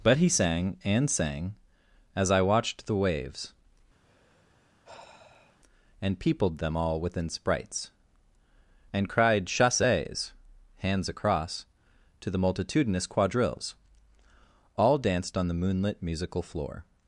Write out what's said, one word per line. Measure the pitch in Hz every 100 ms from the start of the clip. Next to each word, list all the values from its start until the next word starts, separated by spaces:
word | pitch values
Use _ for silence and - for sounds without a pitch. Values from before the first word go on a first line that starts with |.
But | 113 139
he | 180
sang, | - 90 82 95 -
and | 101 107 143
sang, | - 78 71 90 107 _ _ _ _ _
as | - 92
I | 95
watched | 95 107 - - -
the |
waves, | 104 98 76 64 - - _ _ _ _ _ _ _ _ _ _ _ _ _ - - - - - _ _ _ _ _ _ _
and | 98 92
peopled | 160 156 95 78
them | 80
all | 80 82 80
within | 87 92 82
sprites, | - - 80 - - - _ _ _ _ _ _ _ _ _ _
and | 101 98
cried | - 113 104
"chassez!" | 87 - 123 - 123 92 - - - - - - - -
"hands | 95 98 85
across!" | 82 107 85 80 - - _ _ _ _ _
to | -
the | 92
multitudinous | 92 92 90 151 123 92
quadrilles, | - - 98 120 98 - - - _ _ _ _ _ _ _ _ _ -
all | 113 147
danced | 117 90 - 95
on | 87
the | 85
moonlit, | 92 95 101 -
musical | 85 80 90 92
floor. | - 82 69 - - _